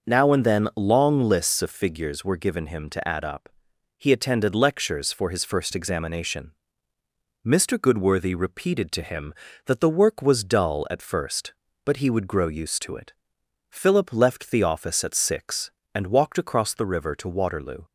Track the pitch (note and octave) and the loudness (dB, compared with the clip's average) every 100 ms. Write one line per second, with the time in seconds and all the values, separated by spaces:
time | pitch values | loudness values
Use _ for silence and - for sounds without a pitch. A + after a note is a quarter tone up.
0 | - B2 C#3+ C#3+ A#2 G#2 G#2+ - G2+ B2 | 2 4 6 4 4 4 2 -2 2 4
1 | D3 D3 A#2 F2+ - - F2+ - G2 D#2+ | 4 4 4 2 2 -2 -4 -2 -4 -2
2 | D#2 C#2+ F#2+ F2+ G2+ E2+ D#2+ E2 D2+ - | -6 -6 -4 -2 -2 -2 -6 -8 -8 -6
3 | - D#2 D2+ D2 - _ _ _ _ _ | -4 -4 -6 -10 -16 _ _ _ _ _
4 | C#3+ B2 - A#2+ G#2 G#2 C#3 - - D2 | 2 2 2 2 2 2 0 0 -6 -4
5 | C#2 - F#2 F2+ - F#2 - F#2 E2 E2+ | -6 -4 -4 -4 -4 -4 -4 -6 -4 -4
6 | E2 E2+ E2 E2 D2 _ _ _ _ _ | -4 -6 -6 -8 -12 _ _ _ _ _
7 | _ _ _ _ G#2+ D#3+ - B3 C3 A2 | _ _ _ _ 0 2 2 2 2 4
8 | F#2+ F#2+ F#2 F2 F2+ - - F2 E2 - | 2 2 0 -2 -4 -4 -6 -4 -4 -6
9 | E2 E2 D2 - - - - B2+ D#3+ D#3+ | -8 -10 -10 -16 -20 -14 -4 2 2 4
10 | G#3+ - C#3 B2 G2 A2 E2+ D2 - F#2 | 2 4 2 2 2 2 2 -2 -4 -8
11 | - F2 C#2 - - _ _ _ - B2 | -4 -4 -4 -8 -10 _ _ _ -4 0
12 | C3+ A2+ F#2+ G2 E2+ D#2 D#2+ - - B1+ | 2 0 0 0 0 -2 -6 -6 -8 -12
13 | - _ _ _ _ _ _ - F#3+ G3 | -16 _ _ _ _ _ _ 0 4 4
14 | F#3 A2+ B2 - - A#2+ F2+ D#2+ D#2 - | 2 4 4 2 -2 2 2 0 -4 -4
15 | - - - C#2 - - - _ _ G2+ | -2 -2 -2 -4 -4 -8 -8 _ _ -6
16 | F#2 A#2+ D3+ - - A#2+ G#2 - G#2 E2+ | 2 2 2 -2 -2 -2 -2 -4 -2 -2
17 | D2+ D2 F#2+ F2+ F2+ E2 C2+ B1+ E2 | -4 -6 -6 -2 -2 -4 -10 -14 -14